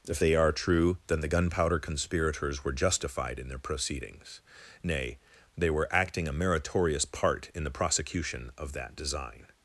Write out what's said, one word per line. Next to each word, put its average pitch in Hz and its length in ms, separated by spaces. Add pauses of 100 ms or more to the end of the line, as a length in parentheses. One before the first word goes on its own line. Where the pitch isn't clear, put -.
If 73 120
they 82 180
are 80 160
true, 87 460 (100)
then 82 120
the 78 80
gunpowder 85 540
conspirators 73 840
were 69 80
justified 67 680
in 64 80
their 65 100
proceedings, - 840 (420)
nay, 67 340 (400)
they 82 140
were 76 200
acting 90 360
a 71 40
meritorious 82 720
part - 520
in 80 80
the 71 80
prosecution 73 880
of 71 160
that 64 200
design. 67 520 (180)